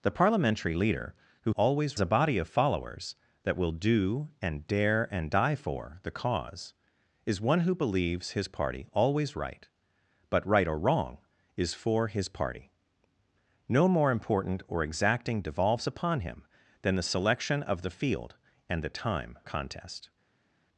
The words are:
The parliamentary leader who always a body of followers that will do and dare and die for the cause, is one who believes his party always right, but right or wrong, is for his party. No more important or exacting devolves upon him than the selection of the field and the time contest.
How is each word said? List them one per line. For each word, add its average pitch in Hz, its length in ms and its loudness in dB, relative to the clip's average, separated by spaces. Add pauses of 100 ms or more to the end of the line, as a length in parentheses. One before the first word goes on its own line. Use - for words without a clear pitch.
The - 80 2
parliamentary 165 600 2
leader 85 400 0 (300)
who 110 100 2
always 139 460 2
a 98 60 4
body 117 320 2
of 80 100 0
followers 87 680 -2 (280)
that 87 140 0
will 85 160 2
do 107 560 2 (120)
and 78 260 -4
dare 107 440 2
and 80 200 -2
die 117 240 2
for 69 480 -6
the 82 80 -6
cause, 92 640 -6 (520)
is 101 160 -2
one 147 200 2
who 180 120 2
believes 92 580 0
his 98 160 -4
party 65 440 -4
always 139 440 2
right, 71 320 -8 (600)
but 92 180 2
right 98 200 4
or 78 100 0
wrong, 90 420 0 (360)
is 90 180 0
for 113 340 0
his 98 200 -4
party. - 440 -6 (960)
No 139 200 4
more 156 240 4
important 95 560 0
or 85 160 0
exacting 107 580 0
devolves 95 480 0
upon 160 340 -4
him 71 220 -10 (380)
than 95 140 2
the 90 80 0
selection 117 600 0
of 90 180 -4
the 92 100 -6
field 82 440 -4 (340)
and 82 140 -2
the 76 60 -4
time 69 540 -6
contest. - 680 -10 (680)